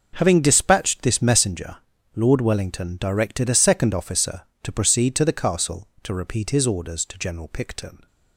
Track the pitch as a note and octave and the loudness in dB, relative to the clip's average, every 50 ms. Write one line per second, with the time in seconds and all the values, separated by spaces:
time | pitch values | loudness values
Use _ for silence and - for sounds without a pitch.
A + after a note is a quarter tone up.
0 | _ _ - - E3 F#3 F#3 E3+ D3 D3 C#3 - - - F#3 F#3+ - - - _ | _ _ -4 2 4 6 6 6 6 4 4 4 4 4 4 4 4 -4 -6 _
1 | - B2 - - A#2+ A#2+ A#2+ - - G2+ F2 - - - - - _ _ _ _ | 0 0 0 2 2 4 4 4 2 0 -4 -6 -10 -12 -14 -16 _ _ _ _
2 | _ _ _ G#2+ A2+ B2 C#3 C3 A#2+ A2 G#2+ G2+ F#2+ F2+ - - F#2 F2 F2+ F2+ | _ _ _ 0 4 4 4 4 4 0 0 0 -2 -4 -6 -8 -8 -8 -6 -6
3 | - G2 G2 G#2 A2 - - - B2 A#2 A#2+ - - G3+ F#3 - - A2 G2 F2 | -4 -2 0 0 -2 -2 -2 -4 -2 0 2 4 4 4 4 4 2 0 0 -2
4 | - - F#2 - - - - F2 _ _ _ _ - - - - G2+ - - A#2+ | -6 -4 -4 -4 -4 -4 -6 -12 _ _ _ _ -10 -8 -4 -2 0 2 2 2
5 | A#2+ C3 B2+ - D#3 D#3 D#3 - - A2 F#2+ - - - E2 F2+ - _ _ - | 2 0 2 2 0 0 0 0 -2 -2 -2 -2 -6 -6 -6 -12 -12 _ _ -16
6 | _ - G2 F#2 F2 - - A2+ G#2 - C3+ C#3+ C3 B2 G2+ F2 E2 E2 E2 E2 | _ -8 -6 -6 -6 -6 -6 -6 -4 -2 0 0 0 0 -2 -4 -6 -10 -8 -8
7 | - _ - F#2 - F#2 E2+ E2 D#2+ - - - B2 - - - - F2+ - - | -8 _ -8 -10 -8 -8 -8 -10 -12 -10 -10 -10 -10 -10 -12 -14 -14 -14 -18 -20
8 | _ _ _ _ _ _ _ | _ _ _ _ _ _ _